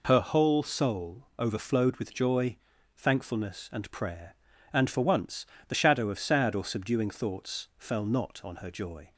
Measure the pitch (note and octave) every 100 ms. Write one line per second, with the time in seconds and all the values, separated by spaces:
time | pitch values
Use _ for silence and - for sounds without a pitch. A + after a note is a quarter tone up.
0 | - B2+ - D#3 D#3 D3+ C#3 - C#3 G2+
1 | E2+ G#2 - - A#2+ G#2 - B2+ B2+ -
2 | A2 - B2+ B2+ B2 A2 _ _ _ _
3 | C#3+ C3+ - A2+ G2+ - - B2 G2+ -
4 | F#2+ E2+ F2 _ _ _ - C#3+ C3 -
5 | C3+ D#3 - - - - _ - D#3+ C3+
6 | G#2+ G2 - D3 A#2+ G2+ F#2 G2+ F#2+ A#2
7 | G#2 - A2+ F#2 - - - _ - A2
8 | G#2 B2 G2 - G2 F2 F#2 F2 F2+ D#2+
9 | D#2